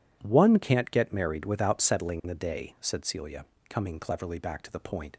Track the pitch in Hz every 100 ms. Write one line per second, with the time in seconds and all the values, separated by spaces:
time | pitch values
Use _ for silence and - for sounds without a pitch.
0 | _ _ 104 127 214 220 - 123 123 120
1 | 117 101 85 78 87 101 101 - - 90
2 | 87 85 87 82 87 73 - _ - -
3 | - 82 73 71 - _ _ - 95 80
4 | - 87 87 85 85 76 - 85 - 92
5 | 73